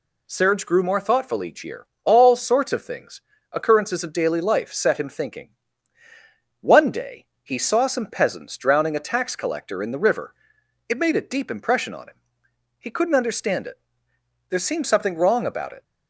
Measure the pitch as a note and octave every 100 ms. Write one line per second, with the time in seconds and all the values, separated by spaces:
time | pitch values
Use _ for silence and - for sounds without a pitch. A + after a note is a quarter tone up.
0 | _ _ _ - F#3 G3+ - F3+ F3+ G3
1 | G3 B3+ C4 G#2+ F2 - D#2 C2 _ _
2 | - A3+ B3+ B3 - B3+ C4+ A#2 - D2+
3 | - - _ _ _ - - A3 G#3 F3
4 | E3 E3+ D#3+ E3 F3+ G#3 - - E3 D3
5 | C#3 - C3+ - C2+ _ _ _ _ _
6 | _ - _ _ _ _ A#2+ B3+ D4+ A2
7 | B1+ C2+ _ _ _ B2+ - A3 C4 -
8 | G#3 - C3+ E2+ D2 - B2+ D3 D#3 D3+
9 | - A#3+ B3 - F#2 D2 - F#2+ A2 C3+
10 | G3+ A#2+ C#2+ _ _ _ _ _ _ A#3
11 | E4 C#4+ - C4+ - G#2+ - B3 - D#2+
12 | B1 _ _ _ _ _ _ _ A#3+ -
13 | E4+ C#4 A#3 - G#3+ E3 D2 - _ _
14 | _ _ _ _ _ F3+ - E4 C#4 G#3+
15 | G3+ E3 F3+ A#3+ D#3+ - C2+ - _ _